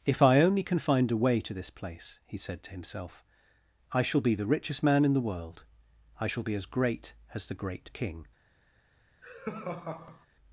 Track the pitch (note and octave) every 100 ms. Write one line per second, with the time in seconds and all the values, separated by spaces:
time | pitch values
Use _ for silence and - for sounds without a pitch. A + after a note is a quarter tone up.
0 | - C3 C3+ C3+ F3 G3+ F#3 F3 - C3
1 | B2 A2+ B2+ A#2+ - F#2 - - F2 E2+
2 | - - _ - - F2 - F#2 E2+ G2
3 | F2+ - _ _ _ _ _ _ _ B2+
4 | B2+ D3+ B2 G2+ G#2 D3+ - C#3 D3 C#3+
5 | C#3+ C3+ A#2 F2+ E2 - - - _ _
6 | _ - A2 - A2 G#2 F#2+ B2 B2 -
7 | - - - G#2 - F#2 F#2+ F2+ - -
8 | A2 E2 D#2+ _ _ _ _ _ _ _
9 | _ _ - - - - F3+ E3 D#3+ -
10 | - - _ _ _